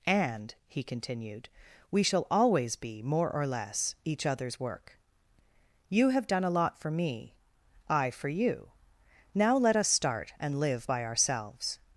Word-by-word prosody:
"And," 125 Hz, -, +1 dB
he 140 Hz, -, -6 dB
continued, 115 Hz, -3 st, -8 dB, 0.4 s
"we 200 Hz, -, +4 dB
shall 185 Hz, -2 st, +3 dB
always 185 Hz, -, +4 dB
be 110 Hz, -2 st, -11 dB
more 155 Hz, +5 st, +1 dB
or 145 Hz, -1 st, -2 dB
less 115 Hz, -6 st, -2 dB
each 155 Hz, -4 st, -4 dB
other's 130 Hz, -3 st, -3 dB
work. 125 Hz, -2 st, -9 dB, 0.9 s
You 240 Hz, +7 st, +5 dB
have 265 Hz, -2 st, +1 dB
done 190 Hz, -1 st, +1 dB
a 180 Hz, -, +1 dB
lot 170 Hz, -1 st, +1 dB
for 155 Hz, -, -6 dB
me, 155 Hz, -8 st, -4 dB, 0.5 s
I 130 Hz, -, +2 dB
for 140 Hz, +3 st, -6 dB
you. 220 Hz, +11 st, -1 dB, 0.6 s
Now 220 Hz, +6 st, +5 dB
let 230 Hz, -4 st, +5 dB
us 210 Hz, -2 st, +4 dB
start -, -, +2 dB
and 145 Hz, -2 st, -3 dB
live 135 Hz, -5 st, -1 dB
by 125 Hz, -3 st, -1 dB
ourselves." 115 Hz, -1 st, 0 dB
145 Hz, 155 wpm, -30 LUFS, 120-185 Hz, 0.9 s, You